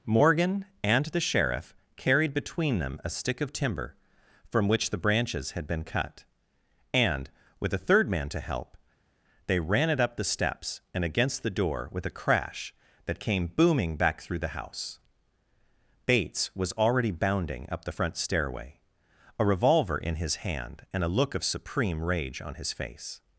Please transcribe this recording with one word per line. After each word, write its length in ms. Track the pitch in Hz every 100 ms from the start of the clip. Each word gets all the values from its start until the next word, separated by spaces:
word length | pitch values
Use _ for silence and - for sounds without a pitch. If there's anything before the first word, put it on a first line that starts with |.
| -
Morgan 580 | 110 151 156 180 196 190 _
and 220 | 101 120
the 140 | 147 170
sheriff 560 | - 110 67 62 - - _
carried 380 | - - 139 156
between 460 | 143 - - 160 104
them 200 | 67 73
a 60 | -
stick 300 | - - 127
of 140 | 143
timber 420 | - 135 85 60 - _ _ _ _ -
from 180 | 117 101
which 220 | 113 -
the 80 | 92
branches 540 | 104 107 120 71 -
had 160 | - 76
been 160 | 82
cut, 420 | 82 95 - - _ _ _ _ _ _ _
and, 380 | 127 110 69 69 _ _ _
with 120 | -
a 60 | 95
third 320 | - 202 156
man 180 | 87 73
to 100 | -
help, 360 | - 64 - - _ _ _ _ _ _
they 140 | - 90
ran 320 | 80 107 160
it 100 | 139
up 160 | 120 -
the 80 |
steps 560 | 98 - 85 - - - _
and 100 | 92
against 380 | 87 78 131 -
the 80 | 110
door 400 | 98 87 65 65
with 140 | 90 87
a 100 | -
crash 560 | - 113 - - - _ _ _
that 160 | - 85
came 320 | - 98 85
booming 420 | - 170 151 85
back 280 | 78 82 -
through 160 | - 85
the 180 | 82 73
house. 420 | 52 - - - _ _ _ _ _ _ _ _ _ _ -
Bates 420 | 123 82 - -
was 180 | 95 90
already 380 | - 110 127 117
bounding 560 | 85 98 98 78 62 -
up 140 | 85
the 80 | -
front 260 | - 87 -
stairway, 640 | - 87 69 60 60 - _ _ _ _ - -
a 100 | 104
revolver 520 | 92 123 160 95 76
in 160 | 85
his 220 | 80 80 -
hand 500 | 98 71 60 67 -
and 100 | 95
a 60 | 85
look 260 | 98 139
of 80 | 95
supreme 640 | - - - - 107 80
rage 360 | 82 90 67 65
on 140 | 85
his 180 | - -
face. 480 | - 58 58 - - _